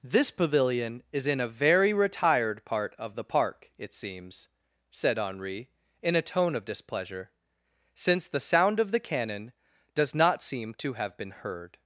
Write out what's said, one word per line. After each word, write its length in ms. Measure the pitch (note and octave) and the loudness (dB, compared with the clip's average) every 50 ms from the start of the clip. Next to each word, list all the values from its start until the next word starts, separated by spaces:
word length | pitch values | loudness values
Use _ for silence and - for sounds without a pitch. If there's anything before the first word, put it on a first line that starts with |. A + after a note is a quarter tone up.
| - | -8
"This 280 | B2 C#3 A#3+ D4 - | 2 2 4 4 2
pavilion 720 | - - F3 D3+ C#3+ C#3+ C3 B2+ B2 B2 A#2 A2+ A#2 B2+ - _ | 2 0 0 4 4 4 4 4 2 0 -2 -4 -6 -10 -14 _
is 160 | - C#3 B2+ | -6 -2 0
in 120 | C#3+ C#3+ C3+ | 0 0 0
a 80 | B2 | -2
very 460 | A#2 A2+ A2+ C#3+ D3+ E3+ F#3 G3 G#3 G#3 | -4 -2 2 4 6 6 6 4 4 4
retired 720 | G3+ G3+ G3 - - - E3+ D3+ B2+ A#2 A2 G#2+ G#2+ _ | 2 2 2 0 2 2 4 4 4 2 0 -4 -6 _
part 300 | - A2+ G#2+ G#2 G2+ - | -4 -2 -2 -2 -4 -6
of 180 | - A#2 A2 G2+ | -10 -12 -8 -8
the 80 | A#2 A2 | -8 -8
park, 480 | - - D3+ A#2+ G2 - _ - _ _ | 0 2 2 2 2 -2 _ -20 _ _
it 160 | - - G2+ - | -14 -12 -8 -8
seems," 560 | - - G2+ F#2 F#2 F2+ F#2 - - - _ _ _ _ _ _ _ _ _ | -6 -6 -6 -8 -10 -12 -12 -12 -12 -12 _ _ _ _ _ _ _ _ _
said 300 | - - - C#3 A2 A2 | -6 0 0 0 0 0
Henri, 500 | G#2 F#2+ F#2+ F#2+ F#2+ F#2+ F#2+ G#2 C3 _ _ _ _ _ _ _ | -2 -4 -6 -8 -8 -8 -8 -10 -12 _ _ _ _ _ _ _
in 140 | - E3+ E3+ | -4 0 0
a 80 | E3 D#3 | 0 -2
tone 320 | - - F3+ F3+ F3 D3 | 0 0 0 0 2 0
of 100 | A#2 G2+ | -2 -4
displeasure, 640 | - G#2 - - - A#2+ G2+ F#2 - F#2+ F#2 F#2+ _ _ _ _ _ _ _ _ _ _ _ _ _ _ | -6 -8 -8 -8 -6 -6 -6 -6 -6 -10 -12 -12 _ _ _ _ _ _ _ _ _ _ _ _ _ _
"since 340 | - - - F3+ F#3 - | -2 2 2 2 2 0
the 120 | - - C#3 | -2 -2 -2
sound 400 | - - - E3 F3+ G#3 G#3+ G#3+ | 0 4 4 6 4 4 2 0
of 100 | A3 G3 | -2 0
the 100 | G3+ A#3 | -2 -4
cannon 520 | A#3 - E3 C3 A#2 A2 G#2 G2+ G#2+ A#2+ _ _ _ _ _ _ _ _ _ | -2 -2 -4 -2 -2 -4 -6 -8 -10 -14 _ _ _ _ _ _ _ _ _
does 220 | D3+ D3+ C#3 - | 0 0 2 4
not 260 | D3+ D#3+ F3 E3 - | 4 4 4 4 0
seem 320 | - - C#3 B2 A2 A2 A2+ | -4 -4 -4 -4 -6 -8 -8
to 180 | - - C#3 B2 | -6 -6 -6 -4
have 220 | A2 G#2+ G2+ - | -4 -6 -6 -6
been 120 | - G#2 G2 | -10 -12 -12
heard." 480 | F#2+ - - G#2+ F#2 F2 F2 F2+ - _ _ | -12 -10 -8 -8 -8 -8 -10 -14 -18 _ _